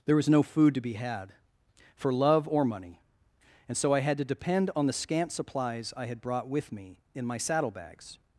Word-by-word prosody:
There 150 - +5
was 150 -1 +3
no 150 -1 +8
food 150 +1 +5
to 130 - -3
be 120 -1 -6
had 115 -4 -7 0.6
for 135 - -1
love 150 +4 +4
or 150 -2 +3
money 95 -8 -5 0.7
and 120 - -4
so 145 -2 +3
I 140 - +4
had 145 +1 0
to 145 - -1
depend 180 +8 -1
on 145 -1 +2
the 135 - +2
scant 160 +5 -2
supplies 115 -5 -5
I 125 -1 -7
had 120 -1 -9
brought 125 +1 -4
with 145 -1 -4
me 95 -4 -14 0.2
in 130 -3 -7
my 120 -1 -4
saddlebags. 160 +4 -4
135 Hz, 210 wpm, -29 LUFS, 120-150 Hz, 0.7 s, no